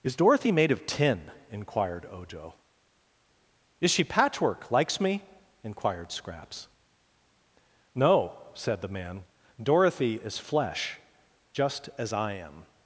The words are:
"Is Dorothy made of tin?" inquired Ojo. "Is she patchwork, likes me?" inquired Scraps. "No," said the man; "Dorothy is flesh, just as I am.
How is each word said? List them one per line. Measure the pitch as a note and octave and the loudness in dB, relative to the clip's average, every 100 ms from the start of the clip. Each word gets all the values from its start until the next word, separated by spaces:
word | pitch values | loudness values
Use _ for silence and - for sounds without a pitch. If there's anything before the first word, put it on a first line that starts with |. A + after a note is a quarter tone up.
"Is | C3+ | -6
Dorothy | - F#3 C#4 A#3+ | 4 6 6 4
made | E3 D#3 | 4 4
of | B2 | 2
tin?" | - - D3 G2 - - - | -2 2 2 2 -4 -20 -14
inquired | G#2 G2+ A2 F#2+ F2 | -12 -4 -2 -2 -4
Ojo. | - F#2 F2+ E2 D#2+ - _ _ _ _ _ _ _ _ _ _ _ _ | -10 -14 -14 -14 -16 -18 _ _ _ _ _ _ _ _ _ _ _ _
"Is | F3 | 0
she | - | 0
patchwork, | D#3 G#3+ C#4+ - C#3 F2+ - | 2 2 2 2 -2 -2 0
likes | A#2+ D#3+ - | 2 2 0
me?" | F#3+ G3 - - _ _ | -2 -2 -8 -20 _ _
inquired | A2 G#2 G#2+ F2 E2+ | -14 -4 -4 -4 -10
Scraps. | - - E2 D#2+ - - _ _ _ _ _ _ _ _ _ _ _ _ | -12 -12 -14 -16 -18 -18 _ _ _ _ _ _ _ _ _ _ _ _
"No," | B2+ C#3+ F#3 F2+ - - | 2 6 6 2 -8 -20
said | - - G2+ | -8 -4 -4
the | F#2+ | -4
man; | G2 F2 F#2+ F2+ _ _ - | -8 -8 -10 -16 _ _ -6
"Dorothy | A#2 D#3+ F#3 - B2 | 2 4 4 4 -2
is | A2 G#2+ - | -2 -6 -10
flesh, | - D3 A2+ - - - _ _ _ _ _ | -2 -2 -2 -6 -8 -10 _ _ _ _ _
just | - C#3 - - - | -2 -2 -4 -14 -10
as | A2+ | -6
I | G#2 G#2+ | -2 -4
am. | G2 D#2+ D2 - _ | -6 -12 -16 -20 _